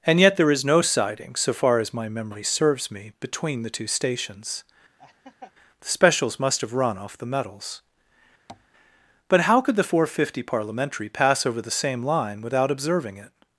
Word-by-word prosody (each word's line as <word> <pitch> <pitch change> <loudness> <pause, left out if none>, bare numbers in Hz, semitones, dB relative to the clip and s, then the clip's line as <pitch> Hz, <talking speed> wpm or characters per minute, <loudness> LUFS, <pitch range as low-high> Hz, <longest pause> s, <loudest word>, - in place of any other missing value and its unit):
"And 165 +1 +5
yet 195 +1 +9
there 170 -5 +4
is 140 -2 +2
no 155 +4 +5
siding, 105 -10 -1
so - - +1
far 120 -3 +3
as 110 - -4
my 115 -2 -6
memory 110 -2 -10
serves 145 +2 +1
me, 105 0 -15
between 145 -3 -5
the 115 - -7
two 110 0 -7
stations. 110 -2 -3 1.2
The - - -14
specials - - +4
must 135 -3 +1
have 115 - -7
run 125 -5 0
off 100 0 -14
the 120 - -11
metals." 120 -6 -7 1.5
"But 185 -2 +6
how 225 +8 +5
could 265 -1 -1
the 195 - +3
four 165 -3 +1
fifty 150 -5 -3
parliamentary 110 +1 -5
pass 135 +3 +2
over 115 -1 -2
the 115 - -12
same 130 -1 -1
line 130 -8 -2
without 130 +4 0
observing 145 - -2
it?" 100 - -19
130 Hz, 175 wpm, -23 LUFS, 110-150 Hz, 1.5 s, yet